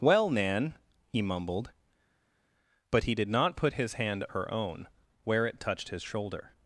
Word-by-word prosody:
"Well, 215 -1 +8
Nan!" 105 +10 +2 0.3
he 120 - 0
mumbled. 90 +2 -3 1.2
But - - +5
he 120 - +2
did 105 -2 0
not 125 +12 +4
put 150 -3 +3
his 120 -5 -2
hand 105 -4 -1
her 95 +2 -4
own 110 -3 -4 0.4
where 110 +1 +3
it 115 - -4
touched - - -3
his - - -7
shoulder. 105 -2 -6
110 Hz, 160 wpm, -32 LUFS, 100-120 Hz, 1.2 s, Well